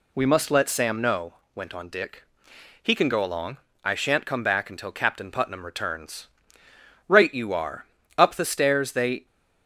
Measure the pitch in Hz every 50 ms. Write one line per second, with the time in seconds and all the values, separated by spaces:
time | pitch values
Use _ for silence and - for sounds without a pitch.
0 | _ _ _ 135 131 135 151 156 - - 147 139 131 - - - 123 113 110 110
1 | 117 120 107 90 85 85 _ _ _ _ _ 101 95 85 - 90 87 87 92 92
2 | 95 - - - _ _ _ _ _ - - - - - - _ _ - 185 -
3 | 180 135 113 107 98 92 87 85 82 95 135 - _ _ _ _ - 98 98 -
4 | - 139 143 151 - - 139 123 110 107 98 98 - - 98 - - 95 - -
5 | 127 117 - - 98 95 - 127 123 - 98 92 90 87 _ - 107 87 82 80
6 | 78 - - - - _ _ _ _ _ - _ _ - - - - - - _
7 | _ - 180 208 196 151 - 123 117 104 92 85 80 73 - - - _ _ _
8 | _ _ _ - 170 180 - - 170 - - - 147 139 143 139 139 131 - 127
9 | 123 123 127 - _ _ _ _ _ _ _ _ _